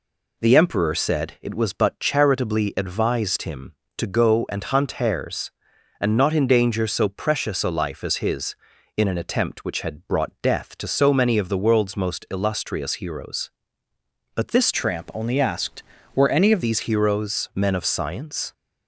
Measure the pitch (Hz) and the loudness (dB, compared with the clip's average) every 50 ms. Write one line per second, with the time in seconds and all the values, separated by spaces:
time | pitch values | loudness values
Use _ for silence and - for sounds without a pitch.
0 | _ _ _ _ _ _ _ _ 117 113 120 147 175 175 - 104 85 78 78 - | _ _ _ _ _ _ _ _ 4 6 8 8 6 4 2 0 2 2 0 -2
1 | - - 87 76 78 - - _ - - - - 117 98 - _ 113 98 _ _ | 0 0 0 0 -2 -6 -8 _ -8 -6 -2 -2 -2 -2 2 _ 0 0 _ _
2 | - - - 143 147 143 135 - 127 107 110 110 107 104 - 101 95 92 90 107 | -6 -2 2 2 4 4 2 0 0 0 0 0 0 0 0 -2 -4 -2 -2 0
3 | 110 117 123 120 110 90 - - - 92 76 65 67 - - _ _ _ _ - | 0 2 2 0 0 -2 -4 -4 -6 -6 -8 -8 -10 -14 -16 _ _ _ _ -6
4 | 123 101 92 117 120 113 110 117 113 - 101 101 - - 135 139 143 - - - | -6 -2 2 2 4 4 4 4 2 -2 -4 -6 -4 0 0 0 0 0 -4 -2
5 | 123 113 90 76 - - - - - - _ _ _ _ _ _ _ _ _ _ | 0 0 0 -2 -4 -8 -10 -10 -10 -12 _ _ _ _ _ _ _ _ _ _
6 | 104 107 107 117 135 151 156 160 139 120 127 120 120 120 110 113 113 104 - - | 0 2 4 4 4 4 4 2 4 4 4 4 4 2 2 0 -2 -2 0 0
7 | 110 98 _ - - 156 151 - - 113 95 - - 92 85 80 76 71 69 - | 0 0 _ -4 -2 -2 -2 0 -2 -4 -4 -2 -2 -2 0 0 -2 -2 -4 -6
8 | - 82 - - 113 95 78 69 - - - _ _ _ _ _ _ _ _ - | -6 -4 -4 -2 -2 -2 -2 -2 -4 -10 -12 _ _ _ _ _ _ _ _ 0
9 | 107 101 92 87 82 - - 123 95 76 - - - 90 - - - 85 78 78 | 0 0 0 -2 -4 -4 -2 -2 -2 -2 -4 -6 -8 -6 -6 -4 -6 -6 -8 -8
10 | _ _ 95 82 76 - _ _ - 131 92 73 - _ - - - 95 - - | _ _ 0 0 0 -2 _ _ 0 0 0 0 -4 _ -12 -10 -8 -6 -2 2
11 | 147 143 139 131 127 120 117 107 95 87 98 95 98 113 117 110 104 95 - 104 | 2 4 4 4 2 2 2 0 0 0 -2 0 2 4 4 4 2 0 -2 -2
12 | 95 90 90 - - _ 98 92 98 107 107 - - - - 80 71 71 - - | -2 -2 -2 -6 -8 _ -4 -2 -2 -2 -2 -4 -8 -6 -6 -6 -4 -6 -6 -6
13 | 92 87 78 71 - - - - - - _ _ _ _ _ _ _ _ _ _ | -6 -8 -6 -8 -10 -8 -8 -10 -10 -10 _ _ _ _ _ _ _ _ _ _
14 | _ _ _ _ _ _ _ - - - - 254 247 - - - - 110 90 82 | _ _ _ _ _ _ _ -6 -4 0 0 2 2 2 -2 -2 -4 -2 -4 -4
15 | - - - 110 110 117 127 139 135 107 87 78 - - _ - - _ - - | -8 -10 -8 -6 -4 -2 0 2 0 0 0 -4 -8 -10 _ -16 -20 _ -20 -20
16 | _ _ _ 131 139 - 135 156 190 214 220 180 127 113 110 - - - 110 107 | _ _ _ 2 2 4 4 4 4 4 4 2 2 -2 -2 -2 0 0 2 2
17 | 107 104 104 104 107 101 - - - - _ 95 101 101 95 90 - - - - | 4 2 2 0 -2 -4 -6 -8 -8 -6 _ 0 0 2 0 0 -2 -4 -4 -2
18 | 80 76 85 104 156 151 - - - - _ _ _ _ _ _ _ | -4 -4 -4 -6 -8 -8 -8 -8 -8 -8 _ _ _ _ _ _ _